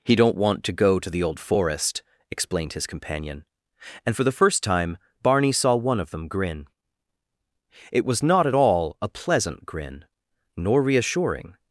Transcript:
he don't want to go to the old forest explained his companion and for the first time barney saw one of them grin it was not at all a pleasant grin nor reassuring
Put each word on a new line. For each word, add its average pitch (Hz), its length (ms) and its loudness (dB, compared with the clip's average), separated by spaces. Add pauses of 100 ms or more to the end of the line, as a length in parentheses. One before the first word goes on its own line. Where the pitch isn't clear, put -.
he 120 120 4
don't 117 200 4
want 101 300 0
to 104 60 -4
go 95 280 4
to 90 100 -8
the 87 140 -2
old 78 160 -4
forest 85 640 -2 (260)
explained 82 440 -6
his - 140 -8
companion 76 580 -8 (600)
and 117 100 0
for 135 80 0
the 127 80 4
first - 320 2
time 87 340 0 (260)
barney 135 300 4
saw 123 220 2
one 120 260 0
of 80 100 -6
them 80 180 -8
grin 82 380 -4 (1300)
it 123 120 2
was 123 180 -2
not 165 240 4
at 131 100 0
all 92 460 2
a 104 80 -4
pleasant - 560 -2
grin 71 400 -10 (500)
nor 104 260 2
reassuring 127 760 -2 (140)